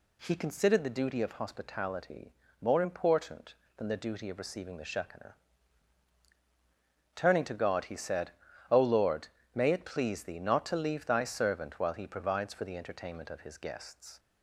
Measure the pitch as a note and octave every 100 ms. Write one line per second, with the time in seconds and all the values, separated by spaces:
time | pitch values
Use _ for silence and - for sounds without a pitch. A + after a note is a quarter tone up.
0 | _ _ - F3 D#3 - G3+ G#3 C#3 A#2+
1 | C3 B2 G#2+ - G#2 - - - G2 F#2
2 | - - - _ _ _ G#2+ D3+ F3+ F3+
3 | E3+ D#3+ - - - - _ - G#2+ G#2
4 | A2+ G#2+ G#2 F#2 F#2+ G#2+ F#2 F2 D2+ -
5 | F2 - - - _ _ _ _ _ _
6 | _ _ _ _ _ _ _ _ _ _
7 | _ - F3 F3+ - G#2+ G#2+ F#2 - G2
8 | - F#2 F2 _ - - - B2 B2+ A2+
9 | F#2+ D#2 - _ _ A#2 C3 F3+ - -
10 | A#2+ F#2+ - E2+ F#2+ C3 - E3+ D#3 D3+
11 | - A#2 B2 - A2 F2 D#2 - F2 E2
12 | F#2 G2+ F#2 G2 G#2 - G2 F2 E2+ -
13 | F2+ E2+ D#2 D2+ D2+ D2+ D#2+ B1 - -
14 | - - _ _